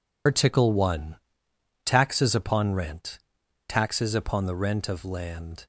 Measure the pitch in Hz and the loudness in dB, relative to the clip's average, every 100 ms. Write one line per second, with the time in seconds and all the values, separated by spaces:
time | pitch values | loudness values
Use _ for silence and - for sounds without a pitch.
0 | _ _ 147 - 131 - 120 101 95 82 | _ _ 0 2 2 4 4 4 2 0
1 | 76 78 _ _ _ _ _ _ - 127 | -6 -12 _ _ _ _ _ _ 2 4
2 | 135 - 127 113 - 107 104 95 80 80 | 4 2 2 2 0 0 2 0 -4 -8
3 | - - _ _ _ _ - 113 110 - | -14 -18 _ _ _ _ -4 -2 0 -2
4 | 113 107 - 101 95 90 101 104 - 92 | -2 -2 -2 -2 -2 -2 -2 -2 -4 -6
5 | 98 90 87 82 82 82 | -6 -8 -8 -8 -10 -12